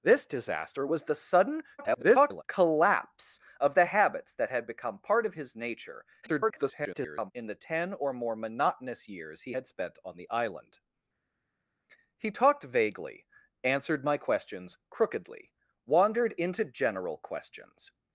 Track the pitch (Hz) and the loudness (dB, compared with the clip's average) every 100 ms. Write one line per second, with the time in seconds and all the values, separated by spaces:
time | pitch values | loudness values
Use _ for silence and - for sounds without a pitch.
0 | 160 269 - 131 107 78 80 - - 160 | 6 4 4 -4 -2 -4 -4 -6 -2 -2
1 | - 147 - 180 208 311 - - 285 - | 0 0 4 4 4 -2 -10 -8 -2 2
2 | 175 254 294 175 - - 170 156 185 131 | 6 6 6 2 -8 2 4 6 4 4
3 | - - - - - - 143 185 175 190 | -2 -8 -8 -8 -12 0 2 4 4 4
4 | 185 - - - 110 127 117 113 120 98 | 2 2 -10 -4 -2 -2 -4 -8 -8 -8
5 | - 220 220 160 131 110 117 110 - 69 | 0 2 2 -6 -10 -8 -8 -8 -12 -16
6 | - _ - 151 220 - 135 - 143 95 | -20 _ -2 0 0 0 -4 -2 -8 -6
7 | 123 76 101 123 110 101 - 160 175 196 | -6 -6 -8 -8 -10 -10 -6 -4 -4 -4
8 | 139 123 120 110 110 113 160 - 127 117 | -4 -2 -4 -4 -6 0 0 0 -8 -10
9 | - 92 78 80 131 127 127 - 87 - | -10 -12 -12 -12 -8 -8 -8 -8 -8 -8
10 | 92 85 87 117 117 80 57 - _ _ | -16 -16 -4 -2 -2 -6 _ -20 _ _
11 | _ _ _ _ _ _ _ _ _ _ | _ _ _ _ _ _ _ _ _ _
12 | _ _ 214 202 269 277 131 120 107 92 | _ _ -8 4 4 4 0 2 2 -2
13 | 73 - _ _ _ _ 127 139 - 151 | -12 -14 _ _ _ _ -2 0 0 -2
14 | 139 147 - 104 - 95 90 - _ - | 0 -2 0 0 -2 -12 -12 -16 _ -2
15 | 214 110 87 - - _ _ _ - 156 | -2 -2 -10 -20 -20 _ _ _ 0 4
16 | 208 220 233 - 175 180 165 - 127 95 | 4 2 -2 0 -4 -2 -4 -2 -2 -2
17 | 90 78 - 82 - - - - - _ | -6 -8 -8 -10 -10 -18 -20 -18 -18 _
18 | _ | _